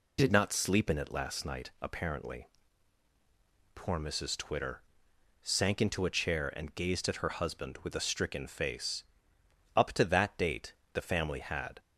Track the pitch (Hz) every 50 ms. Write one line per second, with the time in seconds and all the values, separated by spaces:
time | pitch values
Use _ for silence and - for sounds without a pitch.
0 | _ _ _ - 135 - 98 104 101 - - - - - 92 107 107 - 80 73
1 | 67 - 52 71 67 65 - - - 73 67 65 64 - - _ - 69 - -
2 | 90 82 76 67 - 58 62 60 - - _ _ _ _ _ _ _ _ _ _
3 | _ _ _ _ _ _ _ _ _ _ _ _ _ _ _ - - - 90 80
4 | 76 76 - - 73 - - - - - - 73 67 65 60 - _ _ _ _
5 | _ _ _ _ _ _ _ _ _ - - - 98 95 101 - 110 104 - -
6 | 92 85 - - - 90 85 78 73 67 - - 82 78 - - 87 90 92 -
7 | - - - - - 82 - - 87 80 - - - 65 65 - - 82 - 78
8 | - - - - 92 82 - 76 67 - - - 80 69 60 62 - - - -
9 | - _ _ _ _ _ _ _ _ _ _ _ _ _ _ 110 117 - - -
10 | 123 85 90 90 101 101 - - 90 82 65 57 - - - _ _ _ _ -
11 | - - 92 85 80 76 71 67 - - 80 71 64 60 - - _ _ _